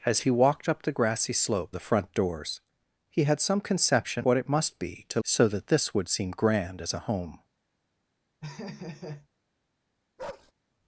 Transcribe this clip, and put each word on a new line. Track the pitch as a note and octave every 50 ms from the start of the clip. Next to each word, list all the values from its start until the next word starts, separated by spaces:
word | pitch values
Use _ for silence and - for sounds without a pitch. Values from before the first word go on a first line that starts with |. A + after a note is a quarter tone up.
| -
As | B2 A2+ -
he | - C3+
walked | B2 A#2+ B2 C#3 D3 - -
up | - D#3 -
the | - D#3
grassy | C#3+ - A#2+ A2 A2+ - - - B2
slope | - - - A2+ F#2+ E2 -
the | - F2
front | - - A#2 G#2 F#2+ - _
doors, | - G2 F2+ E2 D#2 D2 - - - _ _ _ _ _ _ _ _ _ _
he | _ - D3
had | C#3+ D3+ -
some | - - G3 G3+
conception | - - G3 E3+ - - C#3 A#2 - - - - -
what | C3 B2
it | C3 B2 -
must | C#3+ D3+ - - - _
be | F#2 E2+ - - - _
to | - A#2+ A2
so | - - - B2
that | G#2+ G#2 F#2+ -
this | - D#3+ D3 - - -
would | G#2 F2+
seem | - - - G2+ F2+
grand | F#2 - A2 A2 A2 G#2 F2 F2+ F#2 F2
as | E2+ E2 -
a | E2+
home. | - - G#2+ F#2 F2 D#2+ D#2+ - _ _ _ _ _ _ _ _ _ _ _ _ _ _ _ _ _ _ _ _ D#3 D3 - - G#3+ G3+ - - F#3 E3 D3+ - F3+ D#3 D3 D3 _ _ _ _ _ _ _ _ _ _ _ _ _ _ _ _ _ _ _ _ B4+ C#5+ - - _ _ _ _ _ _ _ _ _